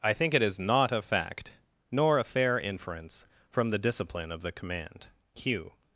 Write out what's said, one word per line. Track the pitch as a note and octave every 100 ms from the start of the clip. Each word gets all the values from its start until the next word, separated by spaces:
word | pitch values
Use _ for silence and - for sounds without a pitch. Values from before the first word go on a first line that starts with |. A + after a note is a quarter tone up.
I | G#2+
think | G#2+ E3
it | C#3
is | G#2+ F#2+
not | F#2+ B2+ B2
a | A#2
fact, | - G2 D#2+ - - - _ _ _
nor | B2+ D#3 D3
a |
fair | A#2 C3 B2+ B2
inference | F2 F#2+ - E2 D#2+ - - _ _
from | - A2+
the | G#2
discipline | A#2 - F#2 F2 D#2+
of | E2
the | F2
command. | - F2+ F2 D#2+ - - _ _
Q. | - C3+ G#2+ D#2+ - _